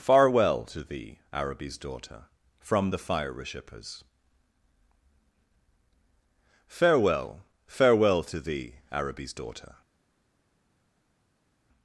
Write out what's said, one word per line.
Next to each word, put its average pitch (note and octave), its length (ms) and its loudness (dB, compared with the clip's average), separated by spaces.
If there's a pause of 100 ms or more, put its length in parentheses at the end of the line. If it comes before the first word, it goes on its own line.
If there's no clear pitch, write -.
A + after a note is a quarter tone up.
FAREWELL B2 600 4
TO D2+ 200 -12
THEE, A#1+ 360 -14 (120)
ARABY'S C#2 460 -8
DAUGHTER. B1+ 460 -16 (360)
FROM G2 300 0
"THE F#2 100 -4
FIRE D2+ 360 -4
WORSHIPPERS." - 720 -16 (2500)
Farewell, F2+ 760 2 (280)
farewell G#2+ 560 4
to - 160 -10
thee, C2+ 360 -8 (140)
Araby's C#2 440 -8
daughter! - 420 -14 (2000)